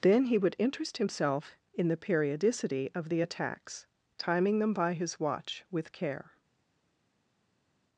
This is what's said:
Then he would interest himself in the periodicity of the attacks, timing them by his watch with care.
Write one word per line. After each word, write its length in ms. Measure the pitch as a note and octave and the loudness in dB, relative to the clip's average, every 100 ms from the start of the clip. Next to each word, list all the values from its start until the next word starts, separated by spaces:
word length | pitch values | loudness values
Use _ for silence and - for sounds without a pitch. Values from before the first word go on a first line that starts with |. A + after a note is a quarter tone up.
Then 220 | F#3 A3+ | 6 6
he 120 | B3+ A3 | 4 4
would 160 | F#3 - | 2 2
interest 400 | B3 - D#4 - | 0 0 -10 -2
himself 640 | G3+ - D3 C#3 - - _ | -4 0 0 0 -4 -20 _
in 120 | - F3 | -2 0
the 100 | D#3+ | 0
periodicity 920 | - D#3+ D3 D3+ G3+ B3 A3+ C3+ C3+ | 0 2 2 2 0 0 -4 -2 -2
of 140 | F3+ D#3 | -6 -2
the 120 | E3+ | -2
attacks, 680 | E3+ - C#3 - - - - _ _ - | -2 -2 -4 -4 -14 -18 -20 _ _ -8
timing 440 | - F3 F#3+ G#3+ | -2 2 2 2
them 120 | G#3+ | 0
by 200 | G3+ E3+ | 0 -2
his 260 | E3+ E3+ - | -2 -6 -4
watch 460 | D#3 B2+ - - - | -4 -4 -8 -14 -6
with 180 | E3+ D#3+ | -6 -6
care. 460 | - D#3+ C3+ - _ _ _ _ _ _ _ _ _ _ _ _ _ _ _ _ | -6 -6 -6 -12 _ _ _ _ _ _ _ _ _ _ _ _ _ _ _ _